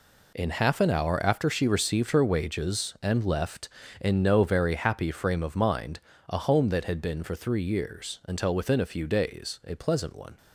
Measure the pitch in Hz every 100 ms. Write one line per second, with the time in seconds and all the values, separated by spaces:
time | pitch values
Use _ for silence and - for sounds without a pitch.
0 | _ _ _ - 85 - 113 - 190 80
1 | 78 87 95 107 156 - 127 101 - 110
2 | 117 151 127 85 85 - 80 98 - -
3 | 101 117 101 78 80 - - - - -
4 | 98 95 95 104 98 92 85 80 113 110
5 | 82 - 92 90 78 95 110 69 58 80
6 | - - - 90 - 147 123 90 - 85
7 | 85 80 82 85 - 117 90 104 71 -
8 | - - - 92 95 90 87 135 92 85
9 | 78 104 90 - - - - 87 - 160
10 | 82 - - - _